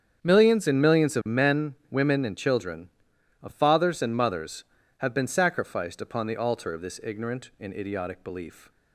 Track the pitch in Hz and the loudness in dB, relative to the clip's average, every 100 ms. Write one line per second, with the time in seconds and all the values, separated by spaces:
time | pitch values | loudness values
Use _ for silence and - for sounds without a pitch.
0 | _ _ 165 196 220 226 170 135 151 160 | _ _ 4 6 6 4 2 4 6 6
1 | 151 123 107 120 143 147 151 135 _ 131 | 4 0 -2 2 2 2 -2 -10 _ -2
2 | 143 139 123 92 143 123 92 80 90 _ | 0 0 -2 -4 0 0 -2 -12 -16 _
3 | _ _ _ _ 104 - 147 160 175 160 | _ _ _ _ -18 0 4 4 2 0
4 | 120 117 117 87 78 - _ _ _ _ | -2 0 0 -2 -8 -14 _ _ _ _
5 | 131 123 123 - 175 - - 107 87 - | -4 -2 -2 2 0 0 -6 -6 -6 -10
6 | - 117 110 110 117 117 95 82 90 - | -8 -6 -4 -4 -2 -2 -6 -8 -10 -10
7 | 113 104 117 123 - _ 98 98 101 101 | -10 -8 -6 -8 -12 _ -12 -8 -6 -6
8 | 90 92 - 92 80 - - _ _ | -6 -10 -10 -10 -12 -16 -20 _ _